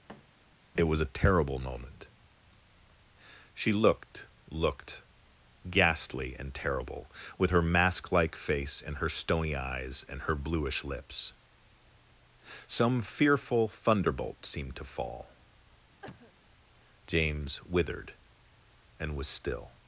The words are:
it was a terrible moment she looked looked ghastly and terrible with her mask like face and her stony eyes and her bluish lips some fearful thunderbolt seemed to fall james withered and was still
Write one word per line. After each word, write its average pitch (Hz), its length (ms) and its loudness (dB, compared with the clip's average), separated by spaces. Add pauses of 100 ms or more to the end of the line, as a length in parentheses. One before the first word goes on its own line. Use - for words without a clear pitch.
(760)
it 82 100 4
was 78 140 2
a 78 140 -2
terrible 73 440 4
moment 64 480 -10 (1500)
she - 180 0
looked 101 540 2 (220)
looked 78 540 -2 (680)
ghastly 82 720 0
and 67 160 -10
terrible - 560 -6 (260)
with 92 140 4
her 87 120 6
mask 87 500 2
like 85 240 4
face 71 500 -2
and 71 120 -8
her 80 100 -2
stony 80 480 0
eyes 65 520 -6
and 65 140 -10
her 78 140 0
bluish 73 480 -2
lips - 480 -8 (1400)
some 120 340 2
fearful 131 640 2
thunderbolt 78 760 0
seemed 67 320 -6
to - 80 -10
fall 60 460 -8 (1700)
james 76 600 -2
withered - 480 -2 (840)
and 76 200 -6
was 69 100 -4
still 60 460 -6 (140)